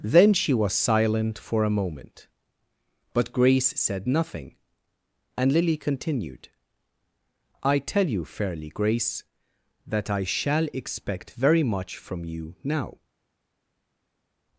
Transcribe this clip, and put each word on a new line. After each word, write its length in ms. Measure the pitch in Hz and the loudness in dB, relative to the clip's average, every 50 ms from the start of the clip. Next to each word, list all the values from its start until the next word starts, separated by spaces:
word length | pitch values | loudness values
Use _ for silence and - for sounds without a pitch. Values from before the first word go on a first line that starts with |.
| - | -2
Then 300 | 107 131 170 202 214 196 | 6 6 8 8 8 4
she 180 | - - - | 2 2 0
was 220 | 131 110 104 98 - | 2 2 2 0 0
silent 640 | - - - 110 110 110 110 110 110 110 110 110 | 0 0 2 2 4 4 2 0 0 -2 -2 -4
for 260 | - - - 117 110 107 | -6 -6 -2 0 0 2
a 60 | 107 | 2
moment, 580 | 104 104 98 90 78 69 60 - _ - - _ _ _ _ _ _ _ _ _ _ _ _ _ _ _ _ _ _ | 2 0 0 -2 -4 -8 -12 -16 _ -20 -20 _ _ _ _ _ _ _ _ _ _ _ _ _ _ _ _ _ _
but 180 | 120 120 - | -2 -2 0
Grace 480 | - 127 123 131 131 135 - - - - | 2 4 4 4 4 4 2 0 -2 -2
said 300 | - - 101 95 101 | -4 -2 -4 -2 -2
nothing, 480 | 127 131 160 165 - - 80 69 - _ _ _ _ _ _ _ _ _ _ _ _ _ _ _ _ _ | 0 0 0 -2 -4 -6 -12 -12 -12 _ _ _ _ _ _ _ _ _ _ _ _ _ _ _ _ _
and 140 | - 131 135 | 0 0 2
Lily 240 | 139 165 175 170 160 | 2 2 2 2 0
continued, 720 | 151 - 151 139 127 - 165 151 123 92 69 65 - - - _ _ _ _ _ _ _ _ _ _ _ _ _ _ _ _ _ _ _ _ _ _ - | 0 -2 -4 -4 -2 -2 -2 -2 -2 -4 -6 -8 -14 -20 -20 _ _ _ _ _ _ _ _ _ _ _ _ _ _ _ _ _ _ _ _ _ _ 0
"I 160 | 135 143 143 | 0 0 0
tell 300 | 139 - - 208 196 160 | -2 0 0 0 2 2
you 140 | 117 92 76 | 0 -2 -4
fairly, 460 | - - - 107 95 87 78 78 76 | -6 -4 -4 -4 -4 -4 -6 -8 -10
Grace, 560 | - - 104 107 113 117 - - - - - _ _ _ _ _ _ _ _ _ _ _ _ | -4 0 0 2 2 0 -2 -4 -6 -8 -14 _ _ _ _ _ _ _ _ _ _ _ _
that 240 | - 110 107 - - | -4 -4 -4 -2 -2
I 140 | 104 98 95 | -2 -2 -2
shall 460 | - - - - 143 147 160 165 143 - | -2 -4 -4 -2 -2 0 0 -2 -2 -4
expect 580 | 127 - - - - _ - 98 87 - - | -6 -8 -8 -12 -8 _ -6 -6 -6 -8 -16
very 320 | - 117 127 143 165 165 151 | -6 0 2 4 4 4 2
much 340 | 120 101 95 92 - - | 2 0 -2 -4 -6 -12
from 260 | - - - 92 85 85 | -16 -10 -8 -8 -6 -6
you 320 | 82 82 82 80 78 85 _ - | -6 -6 -6 -8 -10 -12 _ -6
now." 360 | 135 151 151 113 - - _ _ _ _ _ _ _ _ _ _ _ _ _ _ _ _ _ _ _ _ _ _ _ _ _ _ _ _ _ _ _ _ | -4 -4 -4 -4 -6 -10 _ _ _ _ _ _ _ _ _ _ _ _ _ _ _ _ _ _ _ _ _ _ _ _ _ _ _ _ _ _ _ _